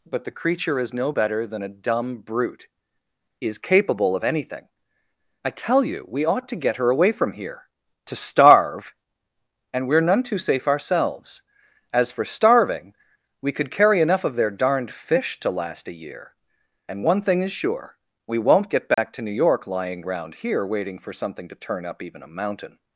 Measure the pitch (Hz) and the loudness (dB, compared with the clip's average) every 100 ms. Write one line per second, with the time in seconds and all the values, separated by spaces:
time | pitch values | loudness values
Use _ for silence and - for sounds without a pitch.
0 | _ 127 127 - 170 170 - 135 120 123 | _ -6 -6 -4 -4 -2 -2 -2 -2 -2
1 | 123 - 107 107 113 104 98 101 120 117 | -2 0 0 -2 -4 -6 -8 -6 -2 -2
2 | 123 123 - 113 117 - - _ _ _ | -2 -10 -4 -2 -2 -4 -20 _ _ _
3 | _ _ _ _ 117 107 - 190 202 104 | _ _ _ _ -8 -6 2 2 4 0
4 | 98 92 113 151 - - _ _ _ _ | 0 0 -2 -4 -6 -14 _ _ _ _
5 | _ _ _ _ 135 - - 269 202 82 | _ _ _ _ -8 -6 2 2 2 -4
6 | - 123 151 208 247 196 127 110 123 131 | -6 -2 0 -2 -4 -2 -2 2 2 4
7 | 190 220 127 92 92 - _ _ _ _ | 2 2 -4 -2 -12 -12 _ _ _ _
8 | - 120 - - 143 120 78 82 - _ | -8 -4 0 8 10 10 6 -8 -14 _
9 | _ _ _ _ _ _ _ 127 131 156 | _ _ _ _ _ _ _ -6 2 2
10 | 165 208 247 190 - 131 147 147 - 175 | 4 2 0 -2 0 0 0 -2 0 0
11 | 113 67 - - _ _ _ _ _ 123 | 0 -4 -16 -20 _ _ _ _ _ 0
12 | 120 - 107 - 214 240 139 80 90 _ | 0 -2 -6 4 6 6 4 -2 -8 _
13 | _ _ _ _ 139 139 139 - 214 202 | _ _ _ _ -6 -4 -6 2 4 4
14 | 156 - 156 120 107 101 131 139 120 - | 2 2 0 0 -2 0 0 0 -6 -14
15 | - - - - 104 90 85 82 - 85 | 0 0 0 -4 -4 -2 -6 -8 -14 -12
16 | 78 62 - _ _ _ _ _ - 98 | -14 -14 -20 _ _ _ _ _ -12 -2
17 | 123 196 202 180 190 - 127 78 62 _ | 0 0 2 0 -2 -4 -4 -4 -8 _
18 | _ _ - 117 110 175 208 135 - 117 | _ _ -4 0 4 4 4 -4 0 0
19 | 110 - 110 104 165 123 - 92 92 90 | 0 -6 -6 0 2 0 -2 -6 -4 -6
20 | 87 90 82 80 233 165 98 104 98 92 | -6 -6 -8 -10 -4 -4 -2 -4 -4 -10
21 | - - 104 92 87 - - 98 87 82 | -12 -8 -8 -8 -14 -14 -8 -8 -8 -10
22 | 87 80 69 85 104 101 78 _ _ | -14 -14 -16 -8 -6 -8 -12 _ _